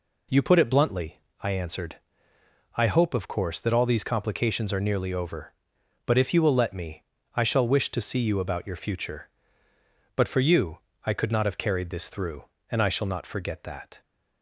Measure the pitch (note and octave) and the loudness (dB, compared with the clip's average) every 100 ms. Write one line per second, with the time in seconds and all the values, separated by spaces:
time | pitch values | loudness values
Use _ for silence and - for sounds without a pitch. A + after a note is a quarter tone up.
0 | _ _ _ C3+ - F3 B2 C3 D3 F#2 | _ _ _ 0 6 4 6 2 2 -2
1 | D#2 - _ _ G2+ F#2+ F2 - E2+ - | -6 -10 _ _ -4 -2 -2 -4 -6 -12
2 | _ _ _ _ _ _ _ - A#2 F#2 | _ _ _ _ _ _ _ 0 2 4
3 | - A2+ - - F2 - A#2 A#2 B2 A#2 | 2 0 -4 -4 -2 -2 0 0 2 0
4 | - A2+ G#2+ G2 A#2 G#2 G#2+ G2 G#2 G2+ | 0 -2 -2 -2 -2 0 -2 0 0 0
5 | F#2 F2+ F2 D#2 - _ _ _ _ _ | -2 -4 -4 -8 -12 _ _ _ _ _
6 | - A#2+ C3 E3+ D#3+ B2+ A2+ F#2+ E2 D#2 | 0 2 4 4 4 4 2 -2 -8 -10
7 | _ _ _ - A#2 C3+ A#2+ C3+ - - | _ _ _ -2 2 2 4 2 2 -2
8 | - B2+ A#2 G2 F2+ F2 - F2+ - F#2 | 0 0 0 0 0 -4 -4 -8 -6 -6
9 | - D2+ - _ _ _ _ _ _ _ | -6 -10 -14 _ _ _ _ _ _ _
10 | _ - - C3+ C#3 E3+ F2 D#2+ _ _ | _ -2 0 2 4 4 2 -6 _ _
11 | - G#2+ G#2+ A2 G#2 - A2 F#2 F2+ F2 | -4 -2 0 0 0 -2 -2 -2 -2 -2
12 | - - F2+ D2 - _ _ A#2 G#2 - | -2 -2 -6 -6 -16 _ _ 0 0 0
13 | G2 F#2 - G2+ F2+ D#2+ - C#2 - - | -2 -4 -6 -8 -6 -8 -10 -12 -14 -20
14 | _ _ _ _ | _ _ _ _